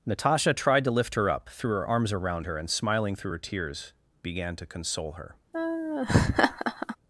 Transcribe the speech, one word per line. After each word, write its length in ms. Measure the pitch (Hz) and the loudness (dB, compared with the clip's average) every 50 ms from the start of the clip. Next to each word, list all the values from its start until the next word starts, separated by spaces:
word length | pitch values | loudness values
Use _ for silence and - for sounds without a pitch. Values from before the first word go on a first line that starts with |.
| _ | _
Natasha 480 | 120 104 - - 143 156 147 - 170 | -2 -2 2 4 4 4 6 4 2
tried 320 | 139 - - 143 131 139 131 | 2 4 4 4 4 6 4
to 80 | 135 | 4
lift 220 | 117 123 117 - - | 2 2 2 2 0
her 160 | 117 104 95 | 2 2 2
up, 200 | 73 - - - | 2 0 -4 -12
threw 220 | - - - 117 | -10 -4 -2 0
her 160 | 107 98 - | 0 0 2
arms 240 | - 117 117 113 101 | 2 2 2 2 2
around 360 | 104 92 90 90 87 85 78 | 0 0 0 0 -2 -2 -4
her, 120 | 82 80 | -4 -4
and 120 | 78 80 82 | -6 -4 -4
smiling 480 | - - - 104 107 110 107 101 98 | -2 -2 2 2 2 2 2 0 -2
through 160 | - - 98 | -4 -4 -6
her 60 | 85 | -6
tears, 560 | 82 - - 104 95 82 73 71 - - - _ _ _ _ _ _ | -6 -6 -6 -4 -4 -4 -4 -6 -10 -12 -16 _ _ _ _ _ _
began 340 | - 87 85 90 87 87 85 | -8 -6 -4 -4 -4 -6 -6
to 100 | - 87 | -8 -12
console 480 | - - 85 82 - - - 82 78 78 | -10 -10 -8 -6 -6 -6 -4 -6 -6 -8
her. 240 | 80 - - - _ _ _ - 330 330 330 330 330 320 311 302 285 262 - - - - - - - - - - - - - - - - - 233 _ _ | -10 -14 -14 -16 _ _ _ -6 -4 -4 -4 -4 -4 -4 -4 -4 -4 -2 4 4 4 4 4 4 4 2 2 2 -4 -6 -6 -6 -6 -10 -10 -10 _ _